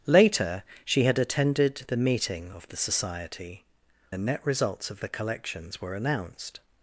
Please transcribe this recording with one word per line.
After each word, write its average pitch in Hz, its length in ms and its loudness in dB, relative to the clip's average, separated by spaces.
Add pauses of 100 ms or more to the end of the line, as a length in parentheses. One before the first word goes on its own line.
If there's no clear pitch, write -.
Later 143 580 6 (200)
she - 200 2
had 127 160 4
attended 139 680 2
the 123 100 0
meeting 107 540 0
of 90 180 -16
the - 80 -14
society 87 880 -6 (440)
the 92 80 -6
net 113 260 -2
results 131 460 -2
of 101 100 -12
the 101 80 -6
collections - 760 -8
were 92 120 -6
announced. 107 680 -6 (220)